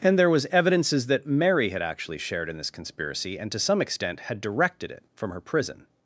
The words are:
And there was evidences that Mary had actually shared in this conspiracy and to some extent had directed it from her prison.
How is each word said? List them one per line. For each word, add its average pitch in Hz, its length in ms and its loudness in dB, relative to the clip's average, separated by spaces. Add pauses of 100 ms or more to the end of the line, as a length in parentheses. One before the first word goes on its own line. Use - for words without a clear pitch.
And 190 160 6
there 180 120 6
was 147 180 4
evidences 170 600 4
that 135 200 0
Mary 147 420 2
had 90 120 -4
actually 82 360 -6
shared 85 320 -4
in 80 80 -8
this 78 140 -8
conspiracy 80 680 -8
and 107 140 -8
to - 80 -6
some 196 220 0
extent 90 400 -4
had 110 200 -8
directed 110 500 -2
it - 120 -18 (100)
from 107 180 -6
her 90 80 -10
prison. - 460 -4 (200)